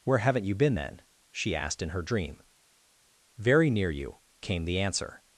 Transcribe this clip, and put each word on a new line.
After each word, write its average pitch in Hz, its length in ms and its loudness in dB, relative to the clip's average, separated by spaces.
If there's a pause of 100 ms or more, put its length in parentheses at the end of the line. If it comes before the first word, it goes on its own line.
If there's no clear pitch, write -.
"Where 131 160 2
haven't 120 260 2
you 101 100 0
been 135 200 2
then?" 76 280 -4 (300)
she - 240 -4
asked 73 280 -4
in 85 60 -4
her 87 120 -4
dream. 85 400 -4 (960)
"Very 139 320 6
near 101 220 2
you," 69 260 -6 (240)
came 85 240 -4
the 90 140 0
answer. - 420 -4 (160)